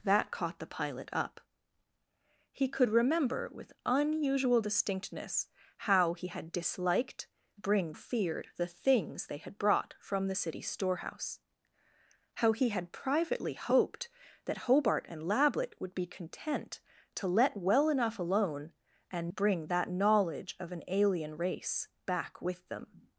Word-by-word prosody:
That 205 0 +3
caught 170 -1 -4
the 160 - -6
pilot 145 -5 -5
up. - - -3 1.1
He 270 - 0
could 255 -2 +3
remember 255 +4 +3
with - - -13
unusual 275 -3 +3
distinctness 205 -2 -1 0.3
how 185 -5 +4
he 180 +1 -6
had 170 -2 -8
disliked, 180 +7 0 0.3
bring 190 -6 +1
feared 190 -1 -3
the 175 - 0
things 200 - +1
they 145 - -6
had 200 - -13
brought 205 0 +2
from 195 -1 -2
the 190 - -2
city 170 -4 -2
storehouse, 185 -2 -3 1.0
how 225 -1 +4
he 240 +3 +2
had 180 -5 -3
privately 325 - 0
hoped 480 -1 +2 0.4
that - - -3
Hobart 260 -1 +4
and 155 -2 -8
Lablet 290 - +2
would 185 0 -7
be 180 -1 -2
content 180 - -6 0.3
to 195 - -2
let 215 +6 +4
well 205 - +4
enough 235 -7 +1
alone 170 -5 0 0.4
and 170 -1 -4
bring 195 -7 +1
that 180 0 +1
knowledge 195 -2 +2
of 180 -1 -7
an 175 - -6
alien 180 -6 +1
race 175 +3 -2 0.2
back 180 -1 -3
with 180 0 -4
them. - - -11
195 Hz, 140 wpm, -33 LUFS, 175-245 Hz, 1.1 s, how